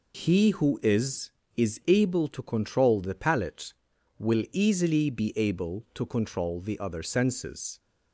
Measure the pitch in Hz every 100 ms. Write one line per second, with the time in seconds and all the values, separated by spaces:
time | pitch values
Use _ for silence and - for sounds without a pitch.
0 | _ - - 185 214 - 143 - 110 104
1 | 135 135 - _ _ - 113 - - 202
2 | 208 175 151 - - 113 104 - 131 107
3 | 92 92 160 151 80 - - _ _ _
4 | _ _ 110 113 104 180 208 185 175 151
5 | 151 113 107 - 107 92 85 95 - -
6 | 120 120 107 - 85 87 95 104 98 82
7 | - 127 127 - - - - - _ _
8 | _